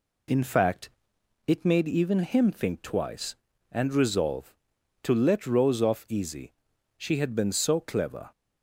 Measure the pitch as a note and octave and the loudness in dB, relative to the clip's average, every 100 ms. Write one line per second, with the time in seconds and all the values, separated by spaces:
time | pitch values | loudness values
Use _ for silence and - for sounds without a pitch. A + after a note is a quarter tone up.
0 | _ _ - C3 B2+ B2+ F#2 - - _ | _ _ -2 -2 2 2 2 0 -14 _
1 | _ _ _ _ - E3 F3+ E3+ D#3+ E3+ | _ _ _ _ -4 0 2 2 2 0
2 | F3 G3+ F3 B3+ A#3 - F#2+ E2 - G2 | 0 0 0 2 2 0 -4 -4 -4 -4
3 | C#2 A1+ - - _ _ _ A2+ C3+ C#3 | -4 -8 -12 -14 _ _ _ -4 0 2
4 | B2 G2+ D#2 C2+ - _ _ _ _ _ | 2 2 0 -2 -10 _ _ _ _ _
5 | - A#2 C#3 G#3 C3 A#2+ C3+ A#2 A2+ A2+ | 0 2 2 0 0 2 2 2 0 0
6 | - G#2+ F2 D2+ B1+ _ _ _ _ _ | -4 -6 -6 -10 -16 _ _ _ _ _
7 | - D3 C#3+ A2+ G2+ F#2 - D#3+ - A2+ | -6 -2 -2 0 0 0 0 0 0 -4
8 | D2+ B1+ - _ _ _ | -4 -8 -18 _ _ _